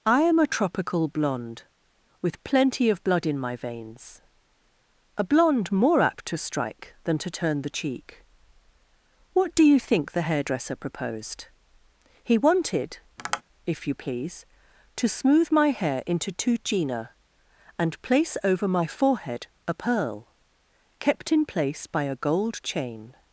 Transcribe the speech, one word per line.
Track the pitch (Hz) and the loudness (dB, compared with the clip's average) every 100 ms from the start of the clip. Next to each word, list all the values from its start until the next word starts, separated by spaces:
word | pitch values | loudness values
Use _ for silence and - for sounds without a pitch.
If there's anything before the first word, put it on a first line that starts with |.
I | 220 254 | 4 4
am | 330 320 | 4 4
a | 302 | 2
tropical | - 185 - 180 175 160 | 0 -2 -2 -2 -2 0
blonde, | 151 147 131 117 113 - _ _ _ _ _ | 0 0 0 -6 -12 -16 _ _ _ _ _
with | 175 - | -4 -4
plenty | - 262 269 - 240 | 0 2 2 4 2
of | 190 | 2
blood | - 180 160 | 0 0 0
in | 143 | -2
my | 123 | -4
veins, | 123 123 117 113 113 - - _ _ _ _ _ _ _ _ _ | -6 -8 -8 -12 -14 -16 -16 _ _ _ _ _ _ _ _ _
a | - | -6
blonde | 190 294 330 262 180 | 2 4 4 2 2
more | 190 262 320 | 2 4 4
apt | 156 - | 2 0
to | - 165 | -8 -6
strike | - - 110 - - - | -4 -4 -6 -8 -20 -10
than | - 160 | -4 -2
to | 180 | -4
turn | - 165 147 | -4 -4 -2
the | 143 | -4
cheek. | - 151 123 - - _ _ _ _ _ _ _ _ _ _ _ | -6 -6 -8 -12 -20 _ _ _ _ _ _ _ _ _ _ _
What | 370 381 | 0 0
do | - | 6
you | 302 277 | 6 6
think | - 202 143 | 4 0 2
the | 175 | -2
hairdresser | 156 151 139 127 - | 0 -2 0 -4 -4
proposed? | 131 139 - 123 113 107 - - _ _ _ _ _ _ _ | -8 -8 -6 -6 -6 -10 -12 -16 _ _ _ _ _ _ _
He | - 233 | 0 4
wanted, | 277 359 311 143 170 - _ - - - _ _ - | 4 4 0 -4 -4 -12 _ -14 -8 -8 _ _ -6
if | 156 - | -4 -4
you | |
please, | 135 - 123 156 - - _ _ _ _ - | -6 -6 -6 -6 -10 -18 _ _ _ _ -2
to | 233 | -2
smooth | - 262 302 330 | 2 4 4 4
my | 311 294 | 4 2
hair | 262 170 131 - | 2 0 -2 -2
into | 170 - | -2 -2
two | 180 - 233 | -4 -2 0
gina, | - 202 143 120 113 _ _ _ _ _ - - | 0 -2 -2 -4 -8 _ _ _ _ _ -16 -2
and | 165 - | -2 -2
place | - 262 330 - | 0 0 2 -2
over | 196 185 196 | 0 0 0
my | 185 160 | 0 -2
forehead | - 269 254 139 120 - _ - | 0 0 0 -4 -10 -12 _ -8
a | 165 | -6
pearl, | 240 240 135 104 - _ _ _ _ _ _ _ | -2 -2 -2 -6 -14 _ _ _ _ _ _ _
kept | 285 - - | -2 -2 0
in | 311 302 | 0 2
place | - 139 156 - | -2 -2 -4 -6
by | 156 143 | -4 -4
a | 135 | -2
gold | 147 170 226 - | 0 0 -2 -6
chain! | - 170 123 113 110 - _ | -8 -6 -6 -10 -16 -20 _